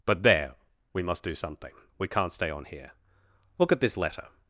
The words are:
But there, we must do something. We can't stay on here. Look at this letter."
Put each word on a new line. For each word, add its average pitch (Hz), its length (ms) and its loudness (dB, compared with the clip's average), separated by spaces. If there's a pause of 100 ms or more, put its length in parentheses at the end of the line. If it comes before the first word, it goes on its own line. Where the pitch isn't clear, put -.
But 95 180 2
there, 76 320 4 (380)
we 92 100 -2
must 87 200 -2
do 82 120 -4
something. 76 380 -8 (260)
We 95 100 -4
can't 92 240 0
stay 82 180 -2
on 71 140 -8
here. - 280 -16 (680)
Look 180 140 4
at 131 80 2
this 123 160 2
letter." 82 320 -4 (200)